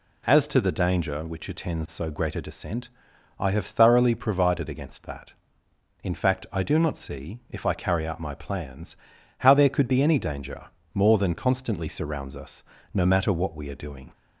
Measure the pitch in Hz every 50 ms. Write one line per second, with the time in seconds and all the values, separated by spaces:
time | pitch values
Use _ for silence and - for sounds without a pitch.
0 | _ _ _ _ - - 127 151 - - - 127 98 95 78 - 90 90 92 90
1 | 82 78 71 76 80 82 82 80 - - 82 - - 87 85 82 80 - - -
2 | 85 80 76 - 82 80 - 85 71 - - - - 78 98 123 - - _ _
3 | _ _ _ _ _ _ _ - 101 95 101 107 - - - - 113 117 120 123
4 | 123 120 117 - - 117 98 87 90 90 90 85 82 76 73 78 71 67 - -
5 | - - 71 - - - - _ _ _ _ _ _ _ _ _ _ _ _ _
6 | - 98 87 - - 98 95 - - - - 95 92 - 147 160 165 156 - -
7 | - - 73 67 67 80 110 123 _ _ - - - 98 85 - - - 87 82
8 | 78 80 80 - 82 76 71 - - - 101 92 76 67 65 69 82 - - -
9 | - - - - _ _ _ _ - 131 139 139 147 135 - - 135 113 131 127
10 | 139 156 165 117 92 82 71 71 65 69 69 - - - _ _ _ _ _ 98
11 | 98 107 110 95 98 90 82 - - 127 131 - - - 107 82 82 78 - -
12 | 80 73 76 71 69 67 65 69 67 - - - - _ - - _ _ - 98
13 | 90 92 92 95 95 107 92 82 90 85 80 78 76 69 69 - - 76 69 67
14 | 67 65 - _ _ _ _ _